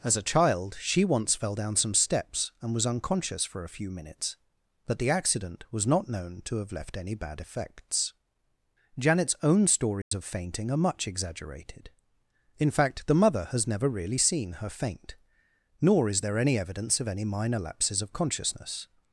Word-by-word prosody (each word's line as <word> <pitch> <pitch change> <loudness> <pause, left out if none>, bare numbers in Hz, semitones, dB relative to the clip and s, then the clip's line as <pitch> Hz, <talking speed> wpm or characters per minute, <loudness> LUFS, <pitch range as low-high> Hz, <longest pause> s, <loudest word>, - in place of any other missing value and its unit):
As 115 -2 +4
a 105 - -5
child 100 - +3
she 185 +3 +3
once 120 - +3
fell 105 -3 -4
down 105 0 -5
some 105 +2 +4
steps - - +3
and 115 -1 -4
was 115 +1 +2
unconscious 165 +10 -1
for 95 - -10
a 85 - -13
few 100 -3 -8
minutes, 80 -4 -6 0.5
but - - -2
the - - +1
accident 85 -2 0
was 110 -2 0
not 160 - +2
known 90 -4 -8
to - - -5
have 105 -2 -6
left - - -10
any 95 +3 -7
bad 80 -8 -9
effects. - - -3 0.8
Janet's 160 +6 +3
own 185 +7 +6
stories 105 - +3
of 95 - -9
fainting 90 +7 -6
are 160 +6 +2
much 180 - -2
exaggerated. 95 -4 -9 0.7
In 150 -1 +2
fact, 140 -3 +1
the 150 - +4
mother 215 +6 +5
has 120 -4 +1
never 115 +5 0
really 105 +1 -4
seen 130 - +3
her 105 +4 -9
faint, - - -8 0.6
nor 175 - +5
is 100 -2 +2
there 105 +1 -2
any 130 +1 +3
evidence 105 +4 0
of 120 - -4
any 105 +1 -5
minor 110 +3 -2
lapses 95 +3 0
of 105 -1 -10
consciousness. - - -3
110 Hz, 180 wpm, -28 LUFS, 100-140 Hz, 0.8 s, own